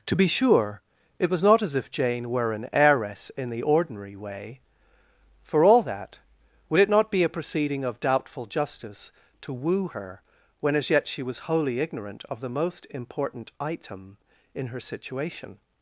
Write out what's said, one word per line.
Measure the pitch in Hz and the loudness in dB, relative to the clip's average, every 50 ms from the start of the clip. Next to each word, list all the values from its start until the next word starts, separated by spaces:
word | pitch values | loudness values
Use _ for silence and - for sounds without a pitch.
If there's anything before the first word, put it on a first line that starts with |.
| _ | _
To | - 196 | 0 2
be | 160 190 | 4 4
sure, | 170 - - 262 262 202 127 107 104 104 - _ _ _ _ _ _ _ _ | 2 4 2 6 6 6 6 4 0 -6 -12 _ _ _ _ _ _ _ _
it | 185 160 | 0 0
was | 185 165 180 | 0 4 6
not | 208 214 220 | 6 6 6
as | 220 165 139 | 4 0 -2
if | 135 117 - | -4 -4 -4
Jane | - - 135 123 120 120 120 120 | -2 0 0 0 0 -2 -4 -2
were | 120 123 120 113 | -2 0 0 0
an | 110 107 107 - - | -2 -4 -6 -2 2
heiress | 147 147 147 147 123 107 101 101 - - - - | 6 6 6 6 6 2 -4 -6 -10 -12 -10 -8
in | - 131 120 | -8 -6 -6
the | 117 117 | -6 -4
ordinary | - 151 147 160 104 - 113 101 101 98 101 | 0 2 2 2 0 -2 -8 -12 -12 -12 -12
way; | 98 104 101 98 101 104 107 131 131 _ _ _ _ _ _ _ _ _ _ _ _ _ _ _ _ _ | -12 -10 -10 -10 -10 -10 -12 -14 _ _ _ _ _ _ _ _ _ _ _ _ _ _ _ _ _ _
for | - - 151 160 | 0 4 6 8
all | 196 226 247 185 | 8 8 6 4
that, | 135 101 98 95 - - - _ _ _ _ _ _ _ _ _ _ | 0 -6 -8 -10 -14 -16 -20 _ _ _ _ _ _ _ _ _ _
would | 156 175 | 4 4
it | 202 202 | 4 6
not | 208 214 214 214 | 6 4 4 4
be | - 185 175 | 2 2 2
a | 165 | 2
proceeding | - 170 151 - - 156 147 143 143 135 135 | 0 -6 -8 -4 -2 -2 0 0 -2 -2 -4
of | 123 113 _ | -4 -4 _
doubtful | - 135 131 127 - - - 139 120 | 0 2 2 0 0 -4 -10 -10 -10
justice | 101 - 156 147 - - - - 107 101 - - - _ _ _ _ _ _ | -4 -2 -2 -2 -2 -6 -12 -12 -12 -12 -14 -14 -16 _ _ _ _ _ _
to | - - | -10 -8
woo | 131 123 131 165 185 196 190 | -8 -4 -2 0 0 0 -2
her | 170 - 110 98 92 92 - _ _ _ _ _ _ _ _ | -4 -6 -8 -10 -10 -14 -16 _ _ _ _ _ _ _ _
when | - 147 143 | 0 2 2
as | 151 135 - | 2 2 4
yet | 160 147 - | 2 2 2
she | - - - | 0 -8 -6
was | 131 123 120 - | -6 -6 -6 -8
wholly | - - 160 165 151 135 120 123 | -4 -2 0 0 0 0 0 -2
ignorant | 156 160 - 123 101 104 98 - - - | -4 -4 -6 -10 -10 -10 -12 -14 -10 -10
of | 135 110 | -10 -8
the | 131 123 | -8 -6
most | 120 139 160 175 - - - _ | -2 -2 -2 -2 -4 -10 -16 _
important | - 135 120 _ - 147 143 - - 123 113 - _ _ | -10 -10 -10 _ -4 -4 -4 -4 -4 -10 -14 -14 _ _
item | 143 151 170 - - - 104 95 95 95 101 _ _ _ _ _ _ _ _ | -6 -6 -6 -8 -10 -14 -14 -14 -14 -18 -20 _ _ _ _ _ _ _ _
in | - 135 | -8 -8
her | 120 120 127 | -8 -8 -8
situation? | - - - - - - 131 131 147 170 - - - 104 104 _ _ _ _ _ | -8 -8 -10 -10 -10 -8 -6 -6 -6 -6 -8 -12 -14 -16 -16 _ _ _ _ _